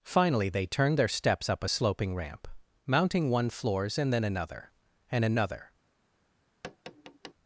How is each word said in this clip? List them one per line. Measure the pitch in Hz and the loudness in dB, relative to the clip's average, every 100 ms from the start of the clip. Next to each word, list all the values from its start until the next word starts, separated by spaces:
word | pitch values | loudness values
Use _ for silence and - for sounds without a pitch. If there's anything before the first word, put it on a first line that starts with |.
Finally | - 185 180 123 98 | 2 4 4 4 2
they | 98 | 0
turned | 92 - 139 151 | -2 2 2 4
their | 117 | 2
steps | - - 95 - | 2 0 0 0
up | 95 | -2
a | 92 | -2
sloping | - 113 95 98 | 0 0 0 -2
ramp, | 90 76 57 - - - _ | -2 -6 -10 -14 -14 -18 _
mounting | - 135 180 185 143 | -2 0 2 2 2
one | 120 120 | 2 0
floors | - 117 95 101 - | -2 -2 0 -2 -2
and | 139 | 0
then | 120 | 0
another, | 104 95 82 - - _ _ _ _ | 0 -2 -4 -10 -16 _ _ _ _
and | 123 | 0
another. | 113 113 101 - - _ _ _ _ _ _ _ _ _ - _ - 302 - _ - _ | 2 2 0 -4 -14 _ _ _ _ _ _ _ _ _ -16 _ -20 -20 -20 _ -20 _